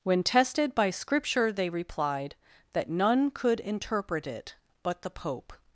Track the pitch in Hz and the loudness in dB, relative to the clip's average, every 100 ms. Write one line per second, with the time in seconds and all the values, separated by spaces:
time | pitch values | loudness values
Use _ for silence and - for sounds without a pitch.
0 | 190 180 180 247 254 - 302 233 202 175 | 2 2 6 4 4 0 0 2 0 0
1 | - 285 - 254 226 196 180 170 175 - | -2 -2 0 0 0 0 -2 -2 -6 -2
2 | 147 139 143 - _ - _ 170 - 165 | -2 -2 -6 -12 _ -20 _ -4 -2 2
3 | 202 254 277 - 247 226 - 208 - 262 | 4 4 2 2 0 0 -2 -6 -2 -4
4 | 294 160 143 113 - - _ _ 175 175 | -2 -4 -4 -10 -12 -20 _ _ -6 -4
5 | 185 - 160 123 - - _ | -8 -8 -6 -6 -10 -20 _